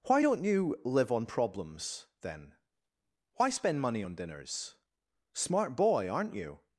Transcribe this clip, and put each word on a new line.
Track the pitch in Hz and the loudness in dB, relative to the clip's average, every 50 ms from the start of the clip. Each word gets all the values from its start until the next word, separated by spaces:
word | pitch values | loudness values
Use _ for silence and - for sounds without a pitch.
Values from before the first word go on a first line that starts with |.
| _ | _
"Why | - 254 285 | 4 4 6
don't | 302 294 247 - 175 | 6 4 4 2 2
you | 208 202 190 190 156 - - - | 2 2 4 2 0 -2 -2 -2
live | 123 127 139 127 - | 2 4 4 4 4
on | 123 113 117 | 2 0 0
problems, | 113 - - 120 107 92 98 87 78 78 80 - - - - - _ _ _ | -2 0 0 0 0 0 -8 -10 -10 -10 -10 -10 -10 -10 -12 -14 _ _ _
then? | - 90 78 76 73 71 _ _ _ _ _ _ _ _ _ _ _ _ _ _ _ _ _ | -10 -10 -10 -10 -14 -18 _ _ _ _ _ _ _ _ _ _ _ _ _ _ _ _ _
Why | - 240 269 | 0 0 0
spend | 262 - - 196 156 143 | 0 0 -2 0 0 2
money | 135 123 117 110 | 0 0 0 -2
on | 101 90 87 | -4 -6 -8
dinners?" | 82 90 85 78 71 67 - - - - - - _ _ _ _ _ _ _ _ _ _ _ | -8 -8 -8 -10 -12 -12 -10 -10 -10 -10 -12 -16 _ _ _ _ _ _ _ _ _ _ _
"Smart | _ - - - 180 202 220 147 131 | _ -6 -4 0 0 0 0 -2 0
boy, | 156 196 226 196 117 95 90 | 2 4 4 4 2 0 0
aren't | 104 156 208 214 - | -2 -2 -4 -4 -6
you?" | 104 87 76 73 - _ _ _ | -8 -8 -8 -10 -14 _ _ _